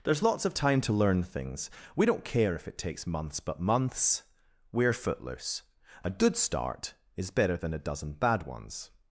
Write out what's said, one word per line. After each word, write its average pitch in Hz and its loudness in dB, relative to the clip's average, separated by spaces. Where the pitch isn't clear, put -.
There's 151 2
lots 131 2
of 185 2
time 139 4
to 117 0
learn 101 4
things. 67 -8
We 196 4
don't - 0
care 104 2
if - -10
it - -12
takes - -6
months 78 -4
but 76 -6
months. 120 2
We're 120 4
footloose. - -4
A - -2
good 226 2
start - -2
is 92 -6
better 90 2
than 82 -4
a 78 -4
dozen 73 -6
bad 113 0
ones. 58 -12